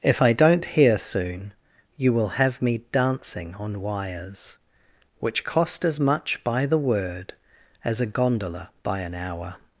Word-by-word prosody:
If 135 - +4
I 120 -2 +6
don't 165 +8 +6
hear 125 -8 +5
soon, 95 +1 -2 0.4
you 130 -4 +3
will 115 -3 +1
have 130 +4 +1
me 120 -2 -1
dancing 130 -10 0
on 105 -1 -7
wires, 95 -2 -7 0.6
which - - -1
cost 170 +2 +1
as 155 -3 0
much 145 +1 0
by 120 +3 0
the 160 +3 +3
word 100 - -2 0.5
as 115 +1 0
a 125 - 0
gondola 105 -6 -2
by 95 -2 -3
an 90 -1 -7
hour. 90 -1 -8
115 Hz, 155 wpm, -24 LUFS, 95-130 Hz, 0.6 s, I